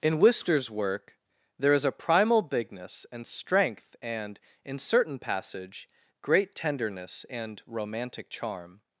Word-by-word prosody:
In 155 0 +3
Wister's 165 - +5
work 100 -1 -4 0.4
there 140 +2 +6
is 145 - +2
a 135 - +4
primal 210 - +5
bigness 100 - -5
and 120 -1 -8
strength - - +1
and, 110 -3 -6 0.3
in 135 0 -7
certain 145 - +3
passage, 95 -2 -6 0.4
great 195 0 +3
tenderness 110 - -3
and 110 -5 -7
romantic 115 +2 -6
charm. 90 +3 -8
120 Hz, 125 wpm, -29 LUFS, 105-150 Hz, 0.4 s, there